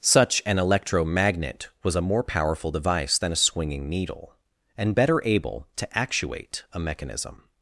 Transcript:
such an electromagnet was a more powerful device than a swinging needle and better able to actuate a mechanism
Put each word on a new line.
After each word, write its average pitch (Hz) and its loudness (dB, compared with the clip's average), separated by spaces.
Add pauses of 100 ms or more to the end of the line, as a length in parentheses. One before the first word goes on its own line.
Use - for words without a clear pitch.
such - 6
an 101 2
electromagnet 90 0 (140)
was 87 0
a 90 2
more 98 0
powerful 80 -2
device 82 0
than 87 -2
a 82 -2
swinging 73 -2
needle - -6 (420)
and 104 0
better 147 4
able 78 0 (100)
to - -4
actuate - -4 (100)
a 87 -8
mechanism 76 -8 (140)